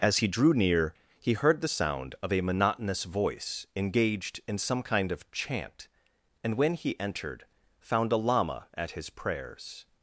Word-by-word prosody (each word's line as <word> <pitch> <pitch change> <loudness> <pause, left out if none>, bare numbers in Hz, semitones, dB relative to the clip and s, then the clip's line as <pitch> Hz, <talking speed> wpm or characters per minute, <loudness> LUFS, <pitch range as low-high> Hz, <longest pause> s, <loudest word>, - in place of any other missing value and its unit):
As 105 -1 +6
he 110 - +4
drew 140 - +5
near 85 -7 +3 0.2
he 120 - +2
heard 150 +8 +4
the 160 - 0
sound 70 - -1
of - - -4
a 95 - +4
monotonous 95 +2 +1
voice 100 +3 -3
engaged 100 0 +1
in 105 -2 -3
some 125 +6 0
kind 100 -6 +1
of 90 - -7
chant, - - -5 0.5
and 115 -1 -1
when 150 +7 +3
he 165 - -3
entered 100 -2 -5 0.4
found 115 0 +1
a - - +6
lama 110 -7 +1
at - - -4
his - - -8
prayers. - - -7
105 Hz, 170 wpm, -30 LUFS, 95-120 Hz, 0.5 s, As